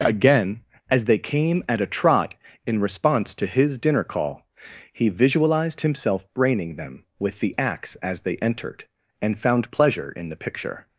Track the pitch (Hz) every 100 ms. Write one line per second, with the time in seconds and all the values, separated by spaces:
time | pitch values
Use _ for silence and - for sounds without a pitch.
0 | 123 107 127 139 95 107 _ _ _ 127
1 | 110 110 - 147 160 175 - 113 98 -
2 | 170 123 82 - - _ - 110 101 -
3 | 151 135 98 - 95 131 147 127 156 139
4 | - 95 73 - _ _ - - - -
5 | 113 90 135 156 156 156 160 - 156 139
6 | 113 95 - - 131 117 82 76 69 65
7 | _ _ 101 - 104 - 131 87 - -
8 | 92 90 - - 113 113 - - - _
9 | _ _ 107 110 123 123 117 - 147 87
10 | 71 - 85 78 - - - 50 _